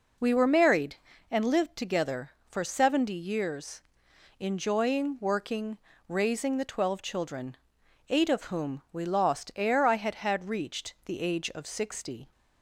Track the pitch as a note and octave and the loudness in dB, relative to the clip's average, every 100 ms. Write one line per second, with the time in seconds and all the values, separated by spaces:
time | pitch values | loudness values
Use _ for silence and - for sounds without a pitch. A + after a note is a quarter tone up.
0 | _ _ A#3+ A#3+ B3+ D#4 E4+ F3+ C#3+ - | _ _ 2 4 6 8 6 6 0 -10
1 | _ - _ A3 A3 D#4+ D#4 - G3+ F3+ | _ -20 _ 0 4 2 2 -4 -2 0
2 | C#3+ B2+ C3+ _ _ G3 F3 - C4+ C#4 | 0 -4 -8 _ _ -6 -6 2 4 4
3 | A#3 F3+ F3 G#3+ F#3 D3 - - _ _ | 0 -4 -4 -2 -2 -4 -10 -18 _ _
4 | _ _ - _ G3 F#3+ G#3 G#3 A#3+ C#4 | _ _ -20 _ -4 -2 0 2 2 0
5 | C#4+ C4 G3 G3+ - A3 G#3+ G#3+ _ _ | -2 -2 -2 -2 -2 -6 -6 -10 _ _
6 | - F3+ G#3+ A#3 C#4 C4 C#4 - F#3 F#3+ | -6 0 0 0 -2 -2 -2 0 0 0
7 | - F#3+ D#3+ C3+ B2+ - _ _ _ _ | -4 -6 -4 -6 -10 -12 _ _ _ _
8 | _ C#4+ D#4+ B3 - F3 D3 C3+ _ E3 | _ 2 2 0 0 -4 -4 -6 _ -8
9 | E3+ G3 F3+ C#3+ - - G#3 B3+ C4 A3+ | -2 2 2 2 -6 -4 0 4 4 2
10 | G#3+ - G#3+ G3 F3+ G#3+ C#3 - - _ | -2 -4 -2 -2 -2 -6 -4 -8 -12 _
11 | - F3 F3 E3+ E3 D#3+ D3 - G#3+ - | -10 -4 -2 -2 -4 -10 -12 -6 -6 -6
12 | - A#2+ C3+ _ _ _ | -10 -10 -14 _ _ _